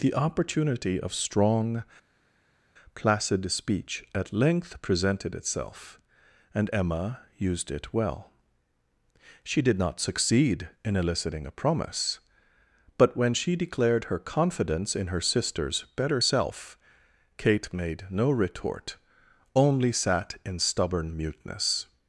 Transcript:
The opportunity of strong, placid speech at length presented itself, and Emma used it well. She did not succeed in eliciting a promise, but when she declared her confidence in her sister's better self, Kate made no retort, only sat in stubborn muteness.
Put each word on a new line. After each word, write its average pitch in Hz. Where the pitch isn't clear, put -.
The 131
opportunity 147
of -
strong, 110
placid 104
speech -
at 95
length 156
presented 95
itself, -
and 104
Emma 92
used 90
it -
well. 110
She -
did 120
not 87
succeed 113
in 101
eliciting 85
a 69
promise, -
but 123
when 120
she 175
declared 120
her 90
confidence 98
in 92
her 85
sister's -
better 131
self, -
Kate -
made 87
no 107
retort, -
only 135
sat 92
in 90
stubborn 85
muteness. -